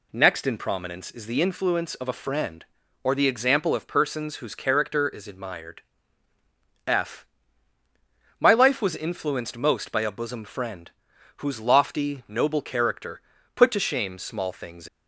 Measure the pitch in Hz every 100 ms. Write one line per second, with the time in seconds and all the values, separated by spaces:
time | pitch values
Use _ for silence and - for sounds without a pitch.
0 | _ 113 156 - 135 113 - 95 90 87
1 | - 120 107 123 185 185 190 170 170 -
2 | 127 - - 143 113 80 - _ _ _
3 | 131 135 139 120 123 143 160 120 - 143
4 | 147 151 151 - 113 - - 135 143 151
5 | 143 107 101 92 95 87 82 - _ _
6 | _ _ _ _ _ _ _ _ - 113
7 | 90 - - _ _ _ _ _ _ _
8 | _ _ _ _ 170 226 262 269 196 -
9 | 160 170 151 131 117 120 143 120 - 110
10 | 110 101 117 117 107 - 120 92 85 _
11 | _ _ - - 143 113 113 135 143 151
12 | 143 143 - 110 147 147 - 123 120 -
13 | 90 82 _ _ _ - 247 202 - 135
14 | 98 92 - 110 95 - 92 85 - _